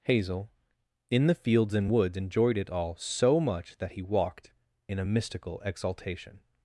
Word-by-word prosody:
Hazel, 100 -4 0 0.6
in 125 +5 +5
the 175 - +6
fields 115 -7 +3
and 105 -1 +1
woods, 95 -6 +3
enjoyed 105 +5 +2
it 95 -1 -3
all 85 -1 -3
so 125 - +4
much 90 - -3
that 95 - -7
he 95 - -9
walked 100 +2 -2 0.4
in 95 -1 -5
a 95 - -2
mystical 110 +3 -3
exaltation. 95 0 -6
100 Hz, 165 wpm, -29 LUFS, 95-115 Hz, 0.6 s, the